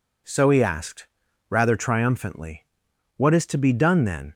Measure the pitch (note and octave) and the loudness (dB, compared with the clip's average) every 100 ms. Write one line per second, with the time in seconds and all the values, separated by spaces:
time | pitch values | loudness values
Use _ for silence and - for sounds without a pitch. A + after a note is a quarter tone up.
0 | _ _ - - C#3 C#3 A2 D#2 - - | _ _ -10 0 4 4 2 -2 -10 -18
1 | - _ _ _ _ A2 A#2 A2+ - A2+ | -20 _ _ _ _ 0 0 0 -2 0
2 | A#2+ B2+ G2+ - D#2+ D#2 _ _ _ _ | 0 -2 -6 -10 -14 -16 _ _ _ _
3 | _ - C#3+ E3 - D3 C3+ A#2 D#3 F3+ | _ -2 2 2 0 0 0 2 2 2
4 | A2 D#2 C#2+ | 0 -4 -10